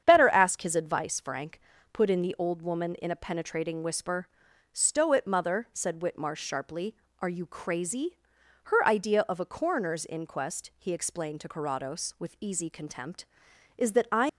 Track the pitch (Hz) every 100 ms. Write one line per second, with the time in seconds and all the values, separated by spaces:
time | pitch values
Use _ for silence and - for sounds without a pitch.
0 | - 330 165 196 185 - 180 165 160 156
1 | 165 - - 135 151 - _ _ _ -
2 | 208 185 180 - 175 170 170 170 170 175
3 | 170 170 - 170 165 160 165 160 165 165
4 | - 180 180 _ _ _ _ - - 294
5 | 320 269 - 190 170 196 240 - 185 165
6 | 175 - 147 156 - 139 - 160 202 _
7 | _ _ 180 180 175 - - 170 175 240
8 | 330 _ _ _ _ _ - 466 - 214
9 | 214 208 - 180 175 - 330 330 170 160
10 | - 160 160 156 139 - - _ 202 170
11 | - - 156 151 160 - 147 131 135 165
12 | - _ 170 _ 208 180 165 - 151 -
13 | 131 180 - _ _ _ _ - 247 233
14 | 226 214 277